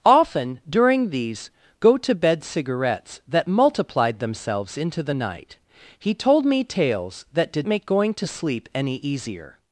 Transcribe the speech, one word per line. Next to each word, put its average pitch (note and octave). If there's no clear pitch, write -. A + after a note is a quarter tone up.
Often, F3
during A#3+
these A#2
"go A#3
to C4
bed" E3
cigarettes B2+
that D#3+
multiplied F3
themselves G#2+
into D#3+
the C#3+
night, A2
he G#3
told C#4
me C4+
tales A2
that D#3+
did D3+
make G#3+
going G#3
to F#3+
sleep C3
any C3+
easier. A2